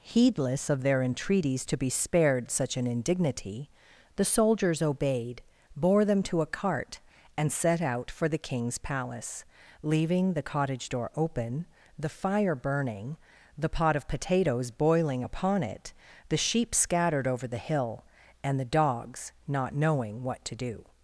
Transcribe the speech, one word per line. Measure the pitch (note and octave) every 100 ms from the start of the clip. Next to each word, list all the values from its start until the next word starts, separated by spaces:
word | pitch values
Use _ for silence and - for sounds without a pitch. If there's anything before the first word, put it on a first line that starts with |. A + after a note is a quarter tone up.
Heedless | - A#3 B3 G#3 C3 C3+ -
of | C#3
their | C3+ C3
entreaties | B2+ B2 - G3 D3 C3
to | - D3
be | B2+
spared | - - F3 D3+ B2+ A#2
such | - C3
an | C3 B2
indignity, | A#2+ A#2 F3+ D#3+ - G2 G#2+ D3 _ - - _
the | -
soldiers | G3+ - A3 A3 F#3 D#3+
obeyed, | D#3 C#3 C#3+ B2+ A#2+ A#2+ - _ _
bore | - F3 G3+
them | G#3 G3+
to | F#3 E3+
a | D3+
cart, | - G3 D3+ - - - - - -
and | D3+
set | - E3 E3+
out | D#3 A#2+ B2
for | - D#3+
the | D#3
king's | - B2+ A#2+ -
palace, | - C#3 B2 A#2+ - - - - - -
leaving | D3+ D#3 D#3+ F3+ F#3
the | D#3
cottage | - D3+ C#3 C3 -
door | B2+ A#2
open, | - D#3+ - A#2 C3+ F3 _ - -
the | D3+
fire | - F#3+ G#3 G3+
burning, | C#3 C#3 C#3 C3+ G2+ A#2 D#3+ - - -
the | - D#3
pot | - E3
of | D3 -
potatoes | C#3+ - F3+ E3+ A#2+ A#2+
boiling | - D3+ E3 D#3+ B2+
upon | B2 - F#3+ G3
it, | A2+ - - - - - -
the | D#3
sheep | - A3+ A3+
scattered | - - F3 E3+ D3 C3
over | B2+ B2+
the | A#2+
hill, | - D3+ A#2+ A2 - _ - _
and | C#3 C3+
the | B2
dogs | D#3 D3+ A#2 A2+ - - _ -
not | C#3+ B2+
knowing | C#3+ D#3 D3 A2 A2
what | B2+ - -
to | A#2
do. | B2 G#2 - _